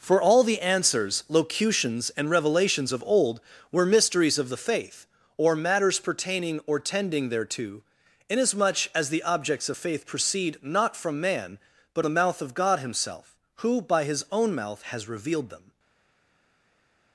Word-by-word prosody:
For 185 +1 +4
all 230 +6 +7
the 230 -4 +1
answers, 180 - +2
locutions, 160 - +1
and 145 +1 -4
revelations 165 -3 +2
of 125 -2 -4
old 115 - +2 0.3
were 180 +3 +3
mysteries 180 -7 +5
of 140 -4 -3
the 125 - -6
Faith, - - -4 0.3
or 160 +1 +3
matters 190 +4 +2
pertaining 175 -3 -3
or 150 -1 -2
tending 170 -10 -2
thereto; 110 -2 -5 0.4
inasmuch 205 -4 +2
as 160 -3 +1
the 160 +1 -1
objects 170 -3 -2
of - - -5
faith 160 -5 -6
proceed 175 -7 -1
not 140 +4 0
from 160 -4 -5
man, 150 - -3 0.4
but 165 -1 0
the 155 0 -2
mouth 175 -1 +2
of 135 -5 -9
God 190 0 +2
Himself, 120 -9 -5 0.2
who, 245 +2 0
by 165 -6 +1
His 150 0 -3
own 220 -1 0
mouth 105 0 -7
has 115 -2 -9
revealed 120 +3 -5
them. - - -21
165 Hz, 155 wpm, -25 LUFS, 135-190 Hz, 0.4 s, all